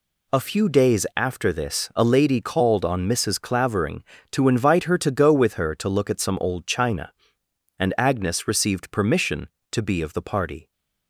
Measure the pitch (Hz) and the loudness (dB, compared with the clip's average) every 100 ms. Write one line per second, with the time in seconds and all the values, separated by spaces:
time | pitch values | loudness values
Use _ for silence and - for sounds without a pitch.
0 | _ _ _ 135 - 202 214 135 131 110 | _ _ _ -2 0 0 2 4 4 2
1 | - - 127 - 101 80 71 - - - | 0 -2 -4 -2 -4 -2 -6 -6 -6 0
2 | 117 131 147 127 - 165 120 104 87 90 | 4 4 4 0 -2 0 2 2 0 -2
3 | 92 123 - 95 - 123 127 104 76 82 | -2 -2 -2 -6 -4 -2 0 -2 -4 -8
4 | - - _ - 135 123 139 175 165 175 | -16 -20 _ 0 2 4 4 2 2 -2
5 | 151 127 147 147 117 - 80 78 101 98 | 0 4 4 6 2 0 -4 -4 -2 -2
6 | 101 101 - 95 92 90 - - 123 90 | -2 -4 -2 -2 -2 -4 -6 -2 -2 -2
7 | - _ _ _ _ _ _ _ 95 101 | -8 _ _ _ _ _ _ _ -2 2
8 | 127 123 90 - - 104 110 95 - - | 0 0 -2 -2 -2 0 0 -2 -4 -2
9 | 104 180 - 71 73 _ _ - 107 90 | 0 0 -2 -6 -8 _ _ -6 -2 -2
10 | 78 - - 104 85 71 _ _ _ _ | -2 -6 -4 -4 -4 -8 _ _ _ _